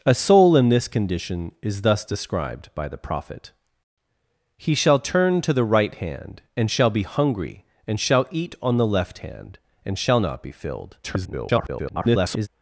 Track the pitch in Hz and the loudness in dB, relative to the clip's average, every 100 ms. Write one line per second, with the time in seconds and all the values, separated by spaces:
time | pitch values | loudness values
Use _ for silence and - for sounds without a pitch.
0 | - 123 - 196 180 156 123 120 - 120 | 2 0 6 6 8 6 6 4 2 -2
1 | 98 87 - 90 85 _ 107 101 107 104 | 0 -2 -4 -6 -8 _ -6 0 2 0
2 | - 101 - 92 67 60 - - 73 73 | -2 -8 -4 -4 -4 -10 -12 -10 -8 -10
3 | - 76 - - - _ _ _ _ _ | -6 -8 -8 -16 -18 _ _ _ _ _
4 | _ _ _ _ _ _ - 147 160 139 | _ _ _ _ _ _ -2 0 4 2
5 | - 180 185 180 165 131 113 107 107 - | 2 0 2 2 0 0 2 2 2 -4
6 | 87 65 - - _ - 110 - 120 107 | -10 -10 -14 -18 _ -4 -2 2 2 2
7 | 95 - 147 101 78 95 _ _ - 107 | -2 0 0 0 -6 -10 _ _ -6 -6
8 | - 131 131 160 170 - 127 120 113 98 | 2 2 2 -6 -8 -6 -2 0 2 0
9 | 90 - 78 55 52 98 _ _ - 95 | -2 -8 -16 -14 -18 -20 _ _ -8 -4
10 | - 123 90 65 67 - 80 57 50 - | 0 0 0 -6 -12 -12 -10 -10 -12 -16
11 | - - 92 67 52 117 - 65 69 - | -6 -6 -6 -8 -2 -2 -2 -8 -8 -4
12 | 117 117 90 - 104 _ | 0 2 0 -4 -8 _